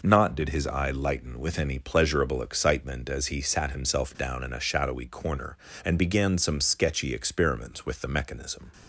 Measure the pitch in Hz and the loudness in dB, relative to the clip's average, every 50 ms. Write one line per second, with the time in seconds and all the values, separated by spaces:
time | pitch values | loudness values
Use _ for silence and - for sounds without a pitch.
0 | - 95 107 104 107 - - 80 78 69 71 76 69 65 - 69 69 67 67 67 | 8 8 8 8 8 6 2 0 -2 0 0 0 -2 0 -2 -2 -2 -2 -2 -2
1 | 69 71 71 62 58 64 62 60 67 82 80 82 76 69 67 64 - - - 82 | 0 0 -2 -2 -6 -10 -8 -4 -4 -2 -2 0 -2 0 -2 -4 -6 2 4 4
2 | 80 73 78 71 67 65 67 64 57 - - - - 73 76 65 62 67 65 62 | 4 6 4 2 2 2 0 -4 -4 -4 -4 2 4 4 4 4 0 -6 -8 -6
3 | 60 67 67 69 67 - 71 71 71 - - 82 73 69 64 67 65 - - 67 | -6 -4 -4 -4 -2 -2 -4 -4 -2 -2 0 0 -2 -2 -4 -2 -2 0 0 0
4 | 65 - - - 69 64 64 62 64 64 60 62 - - - 69 71 67 64 62 | -2 -2 -4 -6 -6 -4 -4 -6 -6 -6 -6 -4 -4 -2 0 0 0 0 -2 -6
5 | 60 60 - - - 80 76 67 - - 78 _ - - - - - 85 87 85 | -8 -10 -10 -6 -4 -4 -4 -4 -6 -10 -12 _ -18 -18 -18 -6 0 0 2 2
6 | 95 87 95 104 101 98 92 87 - - 76 73 - - - - - 80 76 - | 4 4 4 4 4 4 2 2 0 0 0 0 0 0 2 2 2 2 2 -2
7 | - 67 60 55 - - - - 87 78 64 57 58 58 - - - - 64 - | -2 -2 -4 -4 -4 -4 2 2 2 2 2 -2 -6 -12 -12 -8 -6 -6 -6 -4
8 | - 65 69 73 67 - - 57 - - - - - - - - - | -4 -2 -2 -2 -2 -4 -8 -12 -10 -10 -12 -12 -12 -20 -20 -20 -20